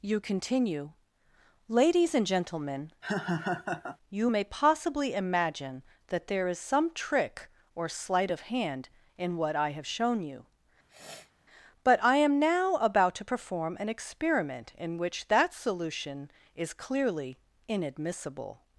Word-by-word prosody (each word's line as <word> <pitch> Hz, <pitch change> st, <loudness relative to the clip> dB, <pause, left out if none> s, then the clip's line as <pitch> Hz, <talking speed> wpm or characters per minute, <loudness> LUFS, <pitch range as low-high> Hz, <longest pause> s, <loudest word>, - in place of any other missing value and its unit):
You 210 Hz, +1 st, 0 dB
continue," 195 Hz, -, -1 dB, 0.8 s
Ladies 330 Hz, +7 st, +5 dB
and 235 Hz, -6 st, +4 dB
gentlemen, 160 Hz, -6 st, -2 dB, 1.2 s
you 215 Hz, +4 st, +1 dB
may 210 Hz, -4 st, +3 dB
possibly 295 Hz, -, +2 dB
imagine 165 Hz, -9 st, -1 dB, 0.2 s
that 175 Hz, -1 st, -4 dB
there 190 Hz, -3 st, 0 dB
is 175 Hz, -1 st, -3 dB
some 295 Hz, -, +1 dB
trick -, -, -1 dB, 0.2 s
or 170 Hz, -1 st, -3 dB
sleight 185 Hz, +3 st, 0 dB
of 170 Hz, -, -2 dB
hand 165 Hz, -, -4 dB, 0.3 s
in 175 Hz, -1 st, -3 dB
what 155 Hz, -2 st, -1 dB
I 150 Hz, 0 st, +1 dB
have 150 Hz, -2 st, -11 dB
shown 235 Hz, -, 0 dB
you, 135 Hz, -5 st, -11 dB, 1.4 s
but 250 Hz, -3 st, +7 dB
I 250 Hz, +3 st, +7 dB
am 290 Hz, -1 st, +5 dB
now 345 Hz, +3 st, +4 dB
about 200 Hz, -, +5 dB
to 215 Hz, -, -8 dB
perform 180 Hz, -9 st, -4 dB
an 205 Hz, +2 st, -4 dB
experiment 225 Hz, -, -2 dB
in 170 Hz, 0 st, -6 dB
which 175 Hz, 0 st, -4 dB
that 285 Hz, +11 st, +6 dB
solution 155 Hz, -, -5 dB, 0.2 s
is 165 Hz, -1 st, -5 dB
clearly 180 Hz, -, -2 dB, 0.3 s
inadmissible. 155 Hz, -, -6 dB
185 Hz, 130 wpm, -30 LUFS, 160-250 Hz, 1.4 s, but